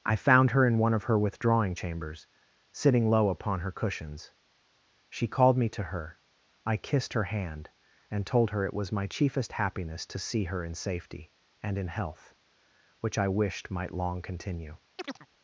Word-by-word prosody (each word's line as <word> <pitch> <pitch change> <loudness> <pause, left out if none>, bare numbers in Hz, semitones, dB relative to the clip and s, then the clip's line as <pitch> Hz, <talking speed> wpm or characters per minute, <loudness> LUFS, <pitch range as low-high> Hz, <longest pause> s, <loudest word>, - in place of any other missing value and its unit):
I 105 - +2
found 130 0 +7
her 135 +1 +6
in 115 -2 +4
one 115 0 +4
of 105 - -1
her 110 -1 +3
withdrawing 105 -1 +2
chambers, 85 -3 -7 0.5
sitting 120 -6 +4
low 110 -2 +5
upon 95 0 -2
her 95 +1 -4
cushions. 80 -8 -6 0.8
She 120 - -2
called 130 +2 +6
me 120 -2 +3
to 105 - -6
her; 80 -4 -8 0.4
I 110 -1 +1
kissed 140 -4 -1
her 110 -5 0
hand, 85 -7 -6 0.4
and 100 -2 -3
told 115 -1 +3
her 105 -2 -1
it 95 - -3
was 100 -3 -4
my 100 -2 -1
chiefest 135 +2 -1
happiness 95 -5 -3
to - - -7
see 105 +2 -2
her 90 -1 -4
in 85 - -8
safety 85 -3 -7 0.3
and 100 -1 -3
in 95 -2 -3
health, 85 - -7 0.7
which 110 -1 -3
I 100 -1 +2
wished 100 -1 -1
might 90 -2 -5
long 90 0 -3
continue. 85 -3 -8
100 Hz, 175 wpm, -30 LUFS, 90-115 Hz, 0.8 s, found